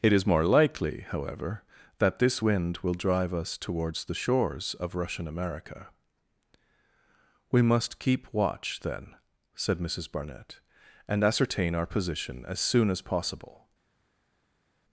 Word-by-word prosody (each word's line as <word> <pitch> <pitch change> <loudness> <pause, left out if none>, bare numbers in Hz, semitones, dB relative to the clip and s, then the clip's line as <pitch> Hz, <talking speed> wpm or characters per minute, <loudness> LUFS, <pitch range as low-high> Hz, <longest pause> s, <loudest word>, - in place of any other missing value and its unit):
It 110 -2 +6
is 100 -2 +5
more 80 -1 +4
likely, 150 - +4
however, - - -6 0.4
that - - +3
this 125 -2 +3
wind 95 -6 +1
will 90 0 -2
drive 90 -1 +2
us 85 -2 -3
towards 80 -2 -4
the - - -5
shores 125 0 0
of 90 0 -6
Russian 85 -1 -4
America." 85 +3 -7 1.6
"We 125 -1 +6
must 120 0 +3
keep 130 -1 0
watch, 105 -2 -1
then," - - -8 0.4
said 90 - -1
Missus 85 -1 -4
Barnett, 75 0 -10 0.5
"and 105 0 +1
ascertain 105 -5 +2
our 85 0 -1
position 85 - -4
as - - -5
soon 115 -4 +4
as 95 0 -1
possible." - - -5
90 Hz, 135 wpm, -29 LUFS, 85-110 Hz, 1.6 s, It